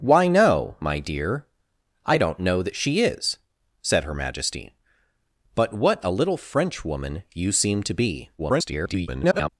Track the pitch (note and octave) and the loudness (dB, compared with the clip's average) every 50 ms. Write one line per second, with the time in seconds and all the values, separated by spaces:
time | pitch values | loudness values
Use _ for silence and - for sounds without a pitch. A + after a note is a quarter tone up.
0 | - B2 D3 F3 F3+ F3+ F3 G3 A3 F#3 F#2+ C#2+ A#1 G1+ - _ D2+ D2+ D2 D2 | 6 8 6 8 8 6 6 6 6 6 4 2 0 -4 -8 _ -2 -2 -2 -2
1 | D2 - D2+ C#2+ D2 F2+ A#2+ C#3+ - _ _ _ _ _ _ _ _ _ _ _ | -4 -4 -4 -4 -2 -2 -4 -4 -6 _ _ _ _ _ _ _ _ _ _ _
2 | _ - D#3 E3 G#2+ D#2+ - - F2+ F#2 F2+ F#2 F2+ - - - - C#3 C#3+ G3+ | _ 0 2 2 2 0 0 0 0 0 2 2 0 -4 -6 -4 -4 -2 0 0
3 | A#3+ F#3+ - - - - - _ _ _ _ _ _ _ _ _ - - G#2+ E2+ | 0 0 -2 -2 -6 -6 -6 _ _ _ _ _ _ _ _ _ -2 0 0 0
4 | D2+ D2+ D#2 C#2+ C2+ B1+ - - - - - C2 - - _ _ _ _ _ _ | 0 -2 -6 -6 -6 -6 -6 -4 -6 -6 -6 -8 -14 -16 _ _ _ _ _ _
5 | _ _ _ _ _ _ _ _ _ _ _ - A2+ - - G#2 A#2+ F#3+ - - | _ _ _ _ _ _ _ _ _ _ _ 0 0 0 0 0 2 2 0 0
6 | - F2+ F2+ G#2 D#3 F#3+ F3+ - - - - C#3 E3+ F3+ - - - E2 D2+ C#2 | -2 -2 0 0 0 0 -2 -4 -6 -4 -2 -2 -2 -2 -6 -8 -6 -6 -6 -6
7 | C#2 C#2 C#2+ E2 - _ _ E2+ F2+ G2+ G2+ - - G#2 G2+ G2+ G2+ - F#2 - | -6 -6 -8 -10 -12 _ _ -4 -2 0 0 2 2 2 0 0 -2 -4 -2 0
8 | A#2+ A2 D#2 C2 A#1 - _ - D#2+ C#2+ B2+ D#3 - - C#2+ D2+ E2 - - F#2+ | -2 -2 -2 -8 -12 -16 _ -8 -2 0 0 0 0 -2 -4 -4 -4 -2 -4 -4
9 | E2+ - B1+ C2 G#2 F3 G3 - - - _ | -4 -4 -6 0 0 0 2 0 -2 -4 _